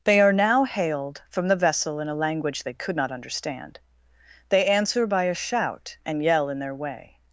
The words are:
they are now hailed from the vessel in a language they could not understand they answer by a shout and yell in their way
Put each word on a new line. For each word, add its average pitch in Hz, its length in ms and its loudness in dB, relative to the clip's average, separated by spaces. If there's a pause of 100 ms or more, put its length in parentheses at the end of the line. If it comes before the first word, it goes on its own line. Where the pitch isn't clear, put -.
they 208 160 6
are 202 140 8
now 220 300 4
hailed 156 640 -4
from 180 180 -4
the 190 80 4
vessel 160 440 0
in 151 100 -6
a 151 60 -6
language 156 480 -4
they 123 100 -8
could 175 240 -6
not 135 160 -2
understand 127 680 -10 (680)
they 196 180 4
answer 208 400 2
by 190 200 0
a 180 80 0
shout - 720 -4
and 151 180 -2
yell 156 260 2
in 139 100 -6
their 139 140 -6
way 135 460 -10 (140)